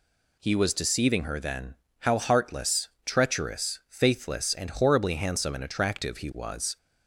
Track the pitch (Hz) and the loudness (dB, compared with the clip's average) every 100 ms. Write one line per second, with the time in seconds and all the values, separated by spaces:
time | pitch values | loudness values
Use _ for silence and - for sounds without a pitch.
0 | _ _ _ _ 104 101 95 - 85 - | _ _ _ _ 0 2 2 2 -2 2
1 | 123 110 76 73 71 65 65 - _ _ | 2 2 -2 -4 -4 -6 -8 -16 _ _
2 | - 117 - 123 - 139 123 - - _ | 0 0 4 4 4 -6 -2 -2 -4 _
3 | - - 127 - 64 - - - _ - | -2 2 2 2 -4 -4 -6 -8 _ 2
4 | 127 123 - 67 - - 95 - 131 139 | 4 4 -4 -4 -4 -4 -6 0 4 4
5 | 98 78 98 90 78 67 67 - 98 - | 2 -2 -2 -2 -2 -4 -6 -2 -2 -2
6 | 67 62 73 60 57 55 - - _ _ | -8 -6 -10 -8 -10 -6 -8 -8 _ _